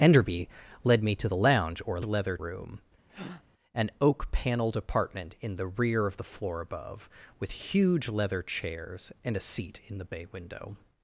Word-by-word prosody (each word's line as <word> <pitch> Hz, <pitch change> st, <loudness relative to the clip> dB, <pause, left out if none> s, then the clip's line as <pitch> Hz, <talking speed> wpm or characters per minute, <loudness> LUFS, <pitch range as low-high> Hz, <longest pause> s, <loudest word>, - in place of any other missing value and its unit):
Enderby 110 Hz, -, +8 dB, 0.3 s
led 120 Hz, -3 st, +6 dB
me 105 Hz, -1 st, +3 dB
to 115 Hz, -, -1 dB
the 95 Hz, -, -1 dB
lounge 100 Hz, -6 st, +5 dB
or 90 Hz, -, -3 dB
leather 100 Hz, -4 st, -1 dB
room, -, -, -9 dB, 0.9 s
an 110 Hz, -2 st, 0 dB
oak 145 Hz, -1 st, +4 dB
paneled 120 Hz, -3 st, 0 dB
apartment 80 Hz, -, -2 dB
in 100 Hz, -5 st, -6 dB
the 95 Hz, -, -3 dB
rear 110 Hz, +2 st, +1 dB
of 100 Hz, 0 st, -5 dB
the -, -, -7 dB
floor 85 Hz, 0 st, -6 dB
above, -, -, -10 dB, 0.3 s
with -, -, -6 dB
huge 180 Hz, -9 st, +2 dB
leather 100 Hz, -4 st, -1 dB
chairs 80 Hz, -2 st, -6 dB
and -, -, -1 dB
a -, -, -2 dB
seat -, -, +1 dB
in 100 Hz, -3 st, -10 dB
the 95 Hz, -, -8 dB
bay 85 Hz, -1 st, -10 dB
window. 95 Hz, +2 st, -12 dB
105 Hz, 170 wpm, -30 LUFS, 90-120 Hz, 0.9 s, Enderby